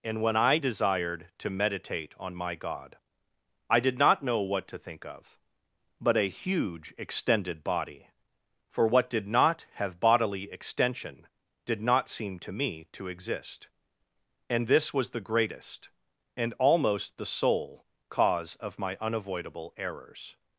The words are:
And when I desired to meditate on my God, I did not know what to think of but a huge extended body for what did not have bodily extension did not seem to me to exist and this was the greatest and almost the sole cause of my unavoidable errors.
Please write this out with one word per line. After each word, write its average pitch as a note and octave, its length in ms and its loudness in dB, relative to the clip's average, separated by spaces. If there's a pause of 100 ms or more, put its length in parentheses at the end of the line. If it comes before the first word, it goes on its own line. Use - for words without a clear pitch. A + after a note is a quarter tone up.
And A2 180 -4
when A2 140 2
I B2+ 220 6
desired F#2+ 720 0 (120)
to G#2+ 100 -4
meditate F#2+ 680 -2
on F#2 160 -10
my F2 220 -4
God, D#2 420 -10 (720)
I A#2+ 100 6
did B2 180 2
not D3 260 4
know A#2+ 180 2
what F#2+ 280 -2
to F2+ 100 -10
think D#2+ 260 -14
of D2 320 -14 (640)
but A#2 140 2
a G2+ 140 4
huge G2 680 -4
extended F#2+ 640 -2
body D#2 460 -4 (600)
for A#2 180 2
what B2 220 4
did G#2 180 -2
not C3+ 380 2 (120)
have F#2+ 220 -4
bodily G#2 540 2
extension B2 760 -4 (380)
did A2 160 -2
not B2 260 2
seem F#2+ 320 -6
to - 140 -10
me G2 400 -6
to F#2+ 140 -8
exist F2+ 640 -8 (840)
and A#2+ 160 2
this D3 260 4
was C3 180 0
the A2+ 100 -6
greatest A2 720 -4 (460)
and A#2+ 180 -2
almost B2+ 600 2
the G#2 100 -6
sole D#2+ 580 -2 (240)
cause F2+ 480 0
of - 220 -8
my F#2+ 220 -4
unavoidable F2+ 760 -4
errors. D#2+ 580 -10 (240)